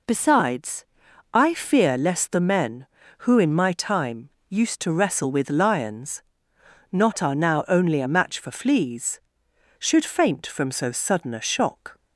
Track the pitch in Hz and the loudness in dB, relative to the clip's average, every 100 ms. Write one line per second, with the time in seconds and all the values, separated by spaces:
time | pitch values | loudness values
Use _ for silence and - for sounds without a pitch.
0 | - 220 - 285 135 123 - - _ _ | -4 0 4 4 2 -4 -8 -14 _ _
1 | _ - _ 226 302 339 - 285 170 127 | _ -20 _ 2 2 0 2 4 4 2
2 | 160 175 - 180 180 196 123 120 135 _ | 0 -2 -2 0 2 2 0 -6 -18 _
3 | - _ - 240 165 160 185 175 - 196 | -20 _ 2 4 4 2 0 -2 -2 -2
4 | 131 113 135 _ _ 196 233 - 185 160 | -2 -6 -14 _ _ -2 -2 -2 -4 0
5 | 196 - 135 139 135 147 202 190 110 107 | 0 0 -2 -2 0 0 2 0 -4 -8
6 | 135 - _ _ _ _ _ _ _ 185 | -12 -14 _ _ _ _ _ _ _ 0
7 | 220 - 151 139 165 156 - 180 180 151 | 0 2 -2 0 2 0 2 2 2 0
8 | 127 175 - - 131 - 247 285 131 117 | 2 0 0 -6 -12 -4 0 0 0 -6
9 | - - _ _ _ _ _ _ - 320 | -8 -10 _ _ _ _ _ _ 2 2
10 | - - 302 135 - - 135 - 123 120 | 2 0 2 0 -8 -4 -4 -2 -4 -4
11 | - 190 127 113 - - 190 - - - | -2 -2 -2 -6 -6 -2 -2 -4 -20 -20
12 | _ | _